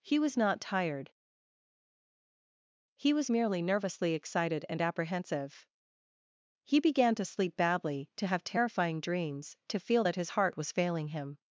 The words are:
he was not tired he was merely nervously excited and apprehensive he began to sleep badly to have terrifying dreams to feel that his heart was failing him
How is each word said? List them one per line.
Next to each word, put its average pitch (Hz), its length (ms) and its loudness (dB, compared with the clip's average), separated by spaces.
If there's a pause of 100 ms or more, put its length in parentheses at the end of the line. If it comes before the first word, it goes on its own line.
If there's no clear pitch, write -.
he - 160 0
was 302 180 2
not 208 240 2
tired 160 520 -2 (1800)
he 294 180 2
was 294 160 0
merely 220 360 2
nervously 185 500 0
excited 165 560 -2
and 165 100 -4
apprehensive 165 880 -4 (960)
he 294 160 4
began 254 360 4
to 202 100 -4
sleep 180 320 -2
badly 170 580 0
to 202 120 -4
have 180 160 0
terrifying 180 580 0
dreams 156 560 -4 (120)
to 202 100 -2
feel 233 260 2
that 180 140 0
his 175 140 -4
heart 196 280 0
was 151 160 -6
failing 170 360 0
him 143 300 -8 (180)